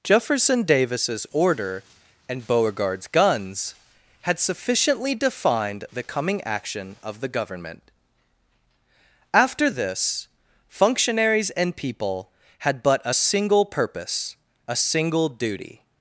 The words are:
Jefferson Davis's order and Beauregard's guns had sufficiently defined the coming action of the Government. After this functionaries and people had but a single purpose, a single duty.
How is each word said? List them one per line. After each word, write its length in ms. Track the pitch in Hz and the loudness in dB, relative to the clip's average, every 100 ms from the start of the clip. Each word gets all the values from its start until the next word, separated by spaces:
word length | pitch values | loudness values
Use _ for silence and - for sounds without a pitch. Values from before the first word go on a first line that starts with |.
Jefferson 600 | - 208 - 285 - 247 | 4 4 4 0 2 0
Davis's 640 | 190 139 123 123 - 110 - | 4 2 2 -2 -4 -4 -4
order 520 | 147 180 139 98 95 - - _ _ - | 0 2 2 -2 -6 -12 -20 _ _ -10
and 200 | 127 117 | -10 0
Beauregard's 580 | 117 110 98 101 95 - | 2 2 0 -2 -2 0
guns 680 | 156 196 123 95 98 - - _ _ _ _ | 4 4 2 -4 -8 -10 -12 _ _ _ _
had 180 | - 175 | -4 -2
sufficiently 760 | - 175 - 247 - 247 262 | -2 -2 -2 0 2 0 -2
defined 720 | 247 269 - 165 117 104 101 - | 0 -2 0 0 2 -2 -6 -10
the 80 | 123 | -10
coming 400 | - 147 165 202 | -6 -4 -2 -4
action 520 | - 104 - 107 95 98 | -4 -6 -6 -8 -10 -10
of 180 | 107 107 | -12 -8
the 60 | 131 | -4
Government. 560 | 123 101 92 82 82 _ _ _ _ _ _ _ _ _ _ _ _ _ _ _ | -4 -4 -8 -10 -14 _ _ _ _ _ _ _ _ _ _ _ _ _ _ _
After 380 | 196 254 - 294 | 4 4 2 0
this 600 | 139 98 95 - - - _ _ _ _ | 0 -4 -2 -4 -6 -12 _ _ _ _
functionaries 800 | - 208 254 - 226 220 220 196 | 2 4 4 0 2 2 2 -2
and 240 | - 180 | -2 -2
people 540 | - 135 110 101 95 95 _ _ _ | -2 -6 -4 -4 -4 -8 _ _ _
had 220 | 147 135 | -2 2
but 200 | 139 135 | 2 2
a 100 | 120 | 2
single 540 | 127 - 202 208 208 | 0 0 0 4 4
purpose, 720 | 202 - 117 - 87 - - - _ _ - | 4 0 -2 -4 -8 -8 -8 -14 _ _ -6
a 80 | 120 | -2
single 540 | - 160 165 160 160 | 0 0 0 0 0
duty. 500 | 120 117 95 - - _ _ | -2 -4 -4 -10 -18 _ _